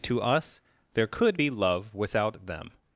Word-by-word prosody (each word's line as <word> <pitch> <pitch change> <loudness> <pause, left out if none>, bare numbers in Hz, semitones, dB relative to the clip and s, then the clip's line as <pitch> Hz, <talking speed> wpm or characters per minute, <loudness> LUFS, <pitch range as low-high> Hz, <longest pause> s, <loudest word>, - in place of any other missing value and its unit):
To - - 0
us, - - +1 0.3
there 115 -1 +2
could 220 - +2
be 150 -3 +3
love 100 -3 -1
without 105 -1 -2
them. 80 -4 -10
105 Hz, 160 wpm, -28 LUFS, 95-125 Hz, 0.3 s, be